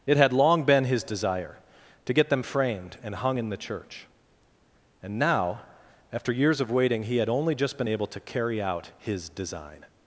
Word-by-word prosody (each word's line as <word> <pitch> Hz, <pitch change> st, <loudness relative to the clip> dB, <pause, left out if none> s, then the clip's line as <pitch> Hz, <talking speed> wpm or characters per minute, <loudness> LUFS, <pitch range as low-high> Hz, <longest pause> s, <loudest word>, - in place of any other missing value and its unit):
It 145 Hz, +1 st, +4 dB
had 135 Hz, -3 st, +7 dB
long 155 Hz, +5 st, +6 dB
been 140 Hz, -1 st, +6 dB
his 125 Hz, -3 st, +1 dB
desire 95 Hz, -3 st, -4 dB, 0.5 s
to 125 Hz, -, -1 dB
get 155 Hz, +2 st, +4 dB
them 140 Hz, -3 st, +2 dB
framed 115 Hz, -11 st, -2 dB
and 105 Hz, -2 st, -8 dB
hung 130 Hz, +2 st, -1 dB
in 115 Hz, -2 st, -3 dB
the 100 Hz, -, -5 dB
church; -, -, -10 dB, 0.9 s
and 100 Hz, +3 st, -8 dB
now, 90 Hz, -5 st, +1 dB, 0.5 s
after 125 Hz, -, -2 dB
years 145 Hz, +4 st, +3 dB
of 120 Hz, -4 st, -2 dB
waiting, 125 Hz, -3 st, +2 dB
he 120 Hz, +3 st, -1 dB
had 115 Hz, -, +1 dB
only 145 Hz, +7 st, +1 dB
just 140 Hz, -1 st, -2 dB
been 125 Hz, -4 st, -2 dB
able 110 Hz, -1 st, -1 dB
to 100 Hz, -, -11 dB
carry 115 Hz, 0 st, -3 dB
out 90 Hz, -4 st, -4 dB
his 95 Hz, -5 st, -5 dB
design. 80 Hz, -5 st, -10 dB
120 Hz, 190 wpm, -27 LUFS, 100-135 Hz, 0.9 s, had